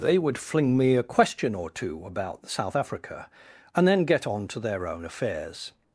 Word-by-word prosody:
They - - +5
would 145 -8 0
fling 135 -5 +2
me 130 -1 +5
a 120 - +3
question 175 - +2
or 85 -4 -7
two 80 +4 -8
about 95 - -8
South - - -2
Africa, - - -5 0.5
and 175 +1 +6
then 190 -2 +5
get 165 +1 +2
on 100 0 -3
to 120 - -8
their 100 -6 -3
own 85 0 -7
affairs. 80 - -6
120 Hz, 190 wpm, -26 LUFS, 95-160 Hz, 0.5 s, and